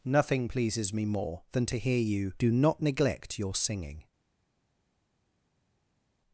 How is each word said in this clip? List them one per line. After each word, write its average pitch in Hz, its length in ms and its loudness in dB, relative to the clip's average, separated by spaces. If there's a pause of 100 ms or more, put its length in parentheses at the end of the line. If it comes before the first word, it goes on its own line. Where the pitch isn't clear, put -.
Nothing 131 460 2
pleases 110 460 -2
me 107 120 -2
more, 95 460 -2
than 127 160 0
to 123 120 -2
hear 123 200 0
you 101 400 0
do 120 120 4
not 143 320 4
neglect 139 580 -2
your 95 160 -4
singing. 80 520 -4 (2250)